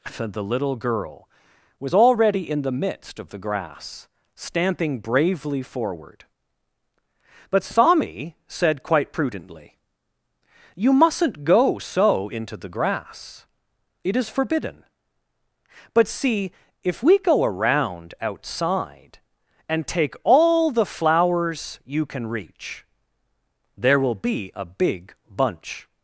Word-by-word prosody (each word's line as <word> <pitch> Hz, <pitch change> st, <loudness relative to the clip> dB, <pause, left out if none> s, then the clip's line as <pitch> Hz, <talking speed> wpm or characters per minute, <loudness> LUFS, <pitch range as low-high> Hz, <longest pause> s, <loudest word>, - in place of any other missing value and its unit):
the 110 Hz, -2 st, -7 dB
little 130 Hz, +6 st, -2 dB
girl 115 Hz, -3 st, -5 dB, 0.5 s
was 135 Hz, +5 st, -3 dB
already 215 Hz, -4 st, +5 dB
in 150 Hz, -1 st, -1 dB
the 135 Hz, -1 st, -3 dB
midst 125 Hz, -, -5 dB
of -, -, -12 dB
the 100 Hz, -, -12 dB
grass, 95 Hz, -7 st, -7 dB, 0.3 s
stamping 170 Hz, -6 st, -2 dB
bravely 140 Hz, -, 0 dB
forward. 105 Hz, -, -8 dB, 1.2 s
But 195 Hz, -1 st, +2 dB
Sami 230 Hz, -, +2 dB
said 155 Hz, -6 st, 0 dB
quite 155 Hz, -3 st, +1 dB
prudently: 95 Hz, -, -7 dB, 1.0 s
"You 245 Hz, +9 st, +3 dB
mustn't 305 Hz, -, +3 dB
go 215 Hz, -, +5 dB
so 185 Hz, -, +1 dB
into 110 Hz, -2 st, -8 dB
the -, -, -12 dB
grass. -, -, -5 dB, 0.6 s
It 190 Hz, -, -2 dB
is 250 Hz, -3 st, 0 dB
forbidden. 290 Hz, +6 st, -3 dB, 1.1 s
But 230 Hz, -2 st, +5 dB
see, 220 Hz, -5 st, -1 dB, 0.3 s
if 180 Hz, +5 st, -3 dB
we 375 Hz, +7 st, +7 dB
go 345 Hz, -6 st, +3 dB
around 95 Hz, -5 st, -1 dB
outside -, -, -5 dB, 0.5 s
and 160 Hz, -2 st, -2 dB
take 160 Hz, -4 st, -1 dB
all 325 Hz, +3 st, +5 dB
the 230 Hz, -4 st, +2 dB
flowers 170 Hz, -1 st, 0 dB
you 150 Hz, +4 st, -2 dB
can 130 Hz, -5 st, -8 dB
reach, 110 Hz, -7 st, -9 dB, 0.9 s
there 135 Hz, +3 st, +4 dB
will 130 Hz, -3 st, 0 dB
be 100 Hz, -2 st, -4 dB
a 100 Hz, -, -7 dB
big 90 Hz, +1 st, -3 dB, 0.2 s
bunch." 100 Hz, -, -4 dB
150 Hz, 115 wpm, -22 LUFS, -, 1.2 s, we